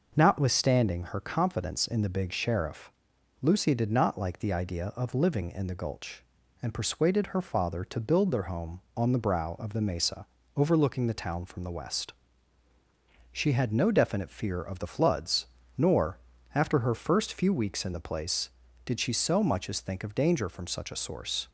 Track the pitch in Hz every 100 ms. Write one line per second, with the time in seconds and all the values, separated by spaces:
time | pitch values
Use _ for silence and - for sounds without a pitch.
0 | _ 147 165 - 135 - 135 127 110 87
1 | 90 101 - - 175 - 87 78 - 117
2 | 101 95 92 - - 110 78 - - _
3 | _ _ _ _ 135 208 - 123 107 120
4 | 175 - 95 - 104 87 90 87 87 -
5 | 123 127 180 113 85 87 92 90 85 58
6 | - - _ _ _ _ 117 - 104 -
7 | 160 196 190 190 - 104 87 87 92 127
8 | 110 170 202 120 90 87 82 87 _ -
9 | 120 127 104 87 80 - 110 110 104 85
10 | - - - _ _ - 147 165 143 -
11 | 120 107 95 85 90 - 90 85 69 -
12 | - _ _ _ _ _ _ _ _ _
13 | _ _ - - 151 131 123 107 202 185
14 | 120 98 - - 107 90 - 92 87 -
15 | 160 73 82 - - _ _ - 170 139
16 | 80 - - _ _ - 156 147 120 113
17 | - 185 - - 185 165 104 - 95 85
18 | - 82 82 - - _ - - - 117
19 | - 120 - 180 196 95 - 101 - 95
20 | 104 104 156 160 92 - 85 - - -
21 | - 67 - - -